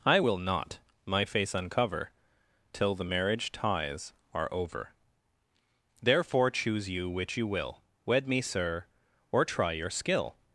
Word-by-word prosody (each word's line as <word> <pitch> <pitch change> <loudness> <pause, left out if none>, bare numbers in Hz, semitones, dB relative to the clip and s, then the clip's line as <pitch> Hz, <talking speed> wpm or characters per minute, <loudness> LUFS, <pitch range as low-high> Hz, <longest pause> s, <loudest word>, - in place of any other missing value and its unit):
'I - - +8
will 100 - +3
not 95 +1 -2 0.3
my 100 +1 +3
face 100 -2 0
uncover 95 +2 -1 0.6
Till 100 0 +1
the 90 -1 -6
marriage 95 +6 +1
ties 80 -10 -2 0.2
are - - -2
over; 90 -2 -5 1.1
Therefore, 130 -7 +5
choose 110 -5 -1
you 90 -1 -3
which 90 +5 -3
you 115 -2 0
will, 100 - -4 0.2
Wed 135 0 +3
me, 130 0 +3
sir, 85 -5 -2 0.5
or - - +5
try 85 - 0
your 80 +1 -4
skill. - - 0
95 Hz, 140 wpm, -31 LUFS, 90-110 Hz, 1.1 s, I